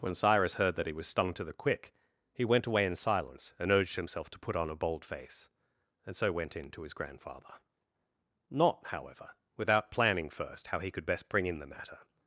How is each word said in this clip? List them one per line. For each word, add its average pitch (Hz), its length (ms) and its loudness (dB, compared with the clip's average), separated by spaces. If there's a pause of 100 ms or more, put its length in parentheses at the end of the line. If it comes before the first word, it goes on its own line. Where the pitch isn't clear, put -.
When 90 140 -2
Cyrus 104 400 6
heard 92 220 4
that 85 100 -2
he 80 60 -4
was 80 140 -6
stung 92 280 0
to - 80 -6
the 78 100 -8
quick: - 400 -2 (400)
he 127 100 -2
went 120 220 4
away 104 200 4
in 90 100 0
silence 85 640 -2
and 90 120 2
urged 98 260 4
himself 85 340 -6
to - 80 -16
put - 160 -4
on 82 120 0
a 78 80 -6
bold 82 300 -2
face, - 460 -12 (560)
and 95 100 -10
so 104 160 0
went 82 240 -4
in 71 140 -10
to 82 140 -12
his 76 100 -12
grandfather, 67 600 -12 (960)
not, 147 360 4
however, 67 460 -10 (260)
without 107 340 2
planning 95 380 2
first - 400 -10
how 87 100 -2
he 92 140 -4
could 85 120 -6
best 87 240 -2
bring 95 180 2
in 87 120 -2
the 73 80 -10
matter. - 320 -14 (300)